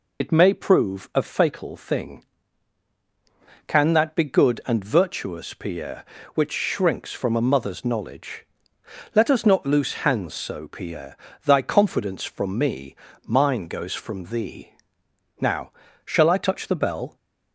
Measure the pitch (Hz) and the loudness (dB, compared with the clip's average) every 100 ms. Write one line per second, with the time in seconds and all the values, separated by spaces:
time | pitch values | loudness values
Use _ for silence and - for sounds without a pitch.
0 | _ _ - 160 185 - - 175 104 95 | _ _ 2 6 6 4 4 4 4 -4
1 | - - - - 165 - 71 82 - 135 | -2 -2 -2 0 0 0 -12 -12 -4 -4
2 | 71 69 _ _ _ _ _ _ _ _ | -4 -14 _ _ _ _ _ _ _ _
3 | _ _ _ _ _ - - 151 151 160 | _ _ _ _ _ -20 0 2 4 2
4 | 156 - 151 - 135 117 - 113 98 143 | 2 -2 0 4 4 2 -2 -2 2 2
5 | 185 - 101 85 - - 107 87 73 65 | 2 -4 -8 -8 -12 -10 -8 -6 -8 -10
6 | - - - - 147 - - - 180 127 | -14 -20 -8 -2 -2 -4 -6 0 0 0
7 | - - 120 113 123 135 110 90 123 117 | -10 -4 -2 0 2 0 -2 -6 -4 -4
8 | 73 69 - - _ _ _ _ - - | -6 -14 -14 -16 _ _ _ _ -20 -20
9 | - 214 226 269 - 190 139 147 135 - | 0 2 4 4 4 4 4 0 0 -2
10 | 156 120 85 - - 80 78 - 87 78 | 0 0 -2 -8 -8 -8 -10 -8 -8 -8
11 | 69 - - - - 139 131 214 208 - | -12 -16 -20 -6 2 2 4 2 4 0
12 | 101 95 - - 98 101 139 69 69 - | -4 -8 -12 -6 -4 -2 -2 -4 -12 -18
13 | - - - 123 143 120 85 87 87 - | -20 -20 0 2 2 0 -4 -6 -6 -8
14 | - 95 92 117 101 - - _ _ _ | -8 -10 -6 -6 -6 -10 -18 _ _ _
15 | _ _ _ _ 123 82 67 _ - _ | _ _ _ _ -2 -2 -8 _ -20 _
16 | - - 156 185 - - - 165 117 82 | -4 2 4 4 -2 -4 -6 -2 -2 -2
17 | 127 _ _ _ _ | -8 _ _ _ _